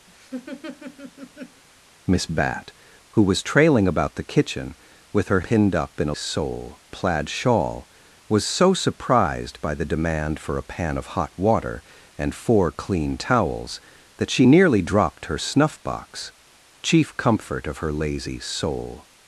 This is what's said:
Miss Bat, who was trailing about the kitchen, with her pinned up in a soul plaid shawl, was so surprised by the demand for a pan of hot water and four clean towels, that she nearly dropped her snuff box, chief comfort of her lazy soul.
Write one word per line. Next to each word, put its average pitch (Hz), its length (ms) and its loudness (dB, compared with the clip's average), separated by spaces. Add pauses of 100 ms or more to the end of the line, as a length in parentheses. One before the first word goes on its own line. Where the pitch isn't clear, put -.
(2000)
Miss 90 200 0
Bat, 76 460 -4 (400)
who 110 100 4
was 95 200 2
trailing 143 460 4
about 78 280 0
the 98 60 -6
kitchen, - 520 -2 (380)
with 101 160 0
her 95 140 4
pinned 104 320 4
up 73 240 -2
in 76 100 0
a 73 60 -4
soul 62 760 -6
plaid 80 420 -2
shawl, 71 640 -2 (400)
was 107 160 2
so 185 260 4
surprised 82 880 0
by 78 140 -2
the 73 120 -2
demand 78 540 -2
for 69 180 -4
a 67 60 -6
pan 78 340 -4
of 65 100 -8
hot 80 280 -4
water 87 460 0 (360)
and 71 160 -2
four 95 380 2
clean 73 460 -2
towels, 65 640 -2 (360)
that 107 120 -2
she 131 160 4
nearly 139 380 8
dropped 90 440 0
her 78 120 -4
snuff - 440 0
box, - 500 -10 (520)
chief - 320 2
comfort 98 500 0
of 76 120 -6
her 80 140 -4
lazy 71 460 -4
soul. 62 680 -6 (200)